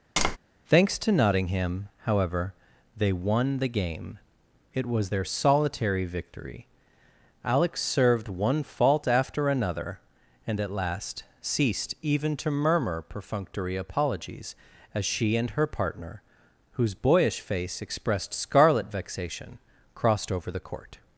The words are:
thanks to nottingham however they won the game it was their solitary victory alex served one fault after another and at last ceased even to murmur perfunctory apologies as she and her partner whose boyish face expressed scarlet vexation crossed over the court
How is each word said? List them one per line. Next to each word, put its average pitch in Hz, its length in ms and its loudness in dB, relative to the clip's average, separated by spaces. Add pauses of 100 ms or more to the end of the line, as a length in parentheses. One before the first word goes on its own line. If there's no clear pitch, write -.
(680)
thanks 170 300 6
to 220 140 0
nottingham 95 760 2 (160)
however 92 460 2 (440)
they 101 160 2
won 113 460 0
the 131 100 -2
game 101 500 -4 (560)
it 131 100 -2
was 110 260 0
their 95 160 0
solitary 131 800 0
victory - 580 -10 (800)
alex 147 380 0
served 123 480 2
one 110 320 0
fault 139 440 2
after 135 440 0
another 95 480 -2 (480)
and 107 120 -2
at 98 140 -4
last 92 520 -4 (180)
ceased - 580 -2
even 151 380 0
to - 120 -2
murmur 143 520 0
perfunctory 95 760 -6
apologies 104 760 -4 (400)
as 101 100 -2
she 110 320 0
and 117 140 0
her 151 160 0
partner - 560 -6 (520)
whose 110 200 0
boyish 143 460 4
face 90 420 -4
expressed - 500 -4
scarlet 139 580 4
vexation - 680 -8 (360)
crossed - 380 2
over 92 180 -4
the 87 100 -6
court - 380 -12 (200)